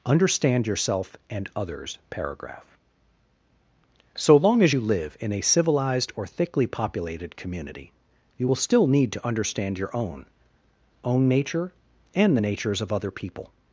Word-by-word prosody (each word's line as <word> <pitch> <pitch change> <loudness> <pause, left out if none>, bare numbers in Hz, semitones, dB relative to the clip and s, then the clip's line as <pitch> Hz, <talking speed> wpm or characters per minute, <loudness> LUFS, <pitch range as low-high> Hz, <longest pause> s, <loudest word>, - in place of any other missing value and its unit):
Understand 140 -5 +3
Yourself 95 -3 -2
and 100 -4 -7
Others - - -7
paragraph - - -9 1.5
So 155 - +7
long 205 +9 +6
as 165 -5 +6
you 140 - +2
live 105 -9 -2
in 110 -2 -4
a 100 - -4
civilized 135 -6 +3
or 105 - -6
thickly 150 - -1
populated 85 -7 -6
community 90 -5 -11 0.5
you 125 - -1
will 130 +1 +3
still 235 - +4
need 135 -1 +3
to - - -7
understand 105 -4 -2
your 95 +4 -6
own 85 - -6 0.8
own 130 +2 +2
nature 165 +7 0 0.4
and 195 -6 +5
the 120 - +3
natures 105 0 -2
of 110 - -6
other 100 -2 -3
people. 95 -2 -12
120 Hz, 145 wpm, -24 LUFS, 100-145 Hz, 1.5 s, So